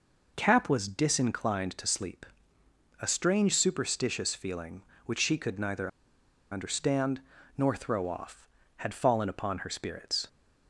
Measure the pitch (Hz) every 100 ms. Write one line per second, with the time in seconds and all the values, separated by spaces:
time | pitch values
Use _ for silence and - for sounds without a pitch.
0 | _ _ _ - - 240 - 131 98 98
1 | 151 - 123 - 113 98 95 - - -
2 | 90 - - _ _ _ _ _ _ _
3 | - - 170 208 202 - 185 180 127 -
4 | 123 - 95 - 98 87 82 90 - -
5 | - 117 - 156 120 95 104 98 95 _
6 | _ _ _ _ _ 98 127 - 147 139
7 | 135 131 - - - - 139 117 - 107
8 | 90 85 - - - _ _ - 107 -
9 | 131 113 104 - 104 92 - - 92 82
10 | - - - _ _ _